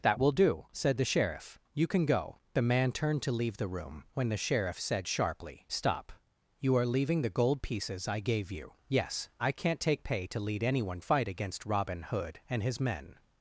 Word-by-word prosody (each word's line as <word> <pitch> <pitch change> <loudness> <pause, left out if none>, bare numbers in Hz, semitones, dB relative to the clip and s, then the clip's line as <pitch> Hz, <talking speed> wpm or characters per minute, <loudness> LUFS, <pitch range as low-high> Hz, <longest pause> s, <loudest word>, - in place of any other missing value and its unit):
"That 105 - +5
will 135 +3 +6
do," 195 +8 +4
said 140 -4 +1
the 135 - +3
Sheriff. 120 - 0
"You 160 - +3
can 175 -1 +2
go." 150 - +1 0.2
The 135 - +3
man 125 +1 +4
turned 150 -2 0
to 135 - 0
leave 115 -3 -1
the 105 - -2
room, 80 -6 -8
when 130 -3 0
the 110 - 0
Sheriff - - 0
said - - -1
sharply: - - -2
"Stop! - - -1 0.5
You 130 -1 +4
are 120 - +4
leaving 140 +7 +2
the 115 - 0
gold 125 +4 +2
pieces 100 -5 -4
I 105 +1 -1
gave 105 -3 0
you." - - -10
"Yes, - - 0
I 130 +3 +3
can't 165 +1 -1
take 150 -3 +1
pay 110 -10 -2
to 115 - -5
lead 105 +1 -3
anyone 115 -9 0
fight 120 - +2
against 95 -1 -5
Robin 100 -5 -1
Hood - - -5
and 120 -3 -1
his 130 0 -1
men." 125 -4 -3
120 Hz, 205 wpm, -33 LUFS, 105-135 Hz, 0.5 s, will